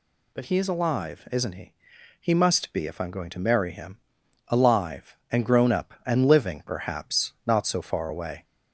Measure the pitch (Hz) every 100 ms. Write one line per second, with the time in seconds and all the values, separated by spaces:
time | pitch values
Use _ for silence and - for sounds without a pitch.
0 | _ _ _ - 131 185 190 170 170 123
1 | 80 82 - 123 123 90 90 _ _ -
2 | - _ - 170 180 170 - 92 78 -
3 | 90 95 85 90 101 117 90 - 87 98
4 | _ _ _ _ _ 120 127 110 85 71
5 | - _ _ 120 113 123 123 95 - -
6 | - 120 131 151 107 76 - 82 - 78
7 | - - - _ - 110 - 92 - 87
8 | 82 80 82 73 _ _ _